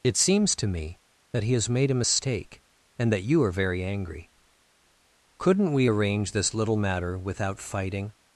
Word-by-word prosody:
It 125 - +2
seems 195 +1 +5
to - - -3
me, 85 -2 -6 0.3
that 120 -3 -2
he 120 +4 0
has 115 -3 +1
made 135 +3 +2
a 125 -2 +1
mistake, 120 -1 0 0.4
and 115 -2 +1
that 100 -3 0
you 155 +6 +3
are 100 - +1
very 90 -1 -2
angry. 95 -4 -7 1.1
Couldn't 185 -3 +3
we 130 -3 +4
arrange 105 -3 +1
this 100 -5 +1
little 110 0 0
matter 90 -3 -2
without 95 +1 -5
fighting? 100 0 -6
105 Hz, 170 wpm, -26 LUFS, 95-125 Hz, 1.1 s, seems